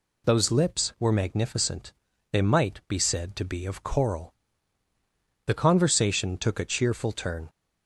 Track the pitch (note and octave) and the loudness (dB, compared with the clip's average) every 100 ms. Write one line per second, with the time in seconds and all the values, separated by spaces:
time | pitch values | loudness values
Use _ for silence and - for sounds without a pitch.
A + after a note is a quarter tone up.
0 | _ _ - A#2 G#2 A#2 F3 - - - | _ _ 2 2 4 2 2 -2 -6 -2
1 | A#2 G#2+ F#2 G#2 A#2+ - - F2 - _ | 0 2 0 -2 -2 -2 -4 -4 -12 _
2 | _ _ _ G#2 G2+ D#3 G#2+ - _ F#2+ | _ _ _ 0 4 2 2 -6 _ -2
3 | - F2 F2 - F2+ F2+ F#2 - - - | -2 -2 -6 -8 -6 -6 -6 -8 -2 0
4 | B2+ E2 F2+ _ _ _ _ _ _ _ | 0 -2 -8 _ _ _ _ _ _ _
5 | _ _ _ _ - A2+ D#3 F3+ E3+ - | _ _ _ _ -4 2 4 4 4 4
6 | G#2+ - F#2+ F2+ A2+ G2+ F2 - A#2+ A2+ | 2 0 -4 -2 -2 -2 -4 0 0 0
7 | A#2 - F#2 E2 D#2+ _ _ _ | -4 -4 -6 -6 -10 _ _ _